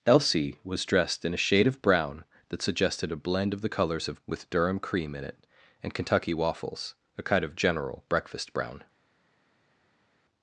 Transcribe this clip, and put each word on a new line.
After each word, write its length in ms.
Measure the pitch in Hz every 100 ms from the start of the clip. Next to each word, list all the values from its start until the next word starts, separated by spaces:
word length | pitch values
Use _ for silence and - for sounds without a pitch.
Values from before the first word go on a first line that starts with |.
| -
Elsie 480 | 143 - 82 71 -
was 200 | 92 92
dressed 420 | - 95 82 -
in 80 | 87
a 100 | 87
shade 240 | - 98 131
of 120 | 131
brown 400 | 98 90 76 76 - _ _
that 140 | 87
suggested 480 | - 87 90 - 85
a 40 |
blend 380 | 80 87 92 101
of 80 | 101
the 80 | 104
colors 400 | - 85 82 -
of 140 | 73 -
with 240 | 82 -
Durham 300 | 87 87 95
cream 340 | - 95 78
in 80 | 71
it 160 | 69 - _ _ _ _
and 100 | 87
Kentucky 400 | - - 98 -
waffles: 640 | 80 82 80 - - - - _ -
a 60 |
kind 220 | - 98
of 100 | 82
general 480 | - 92 82 67 - _
breakfast 440 | 82 - - -
brown. 300 | 65 60 65 - _ _ _ _ _ _ _ _ _ _ _ _ _ _ _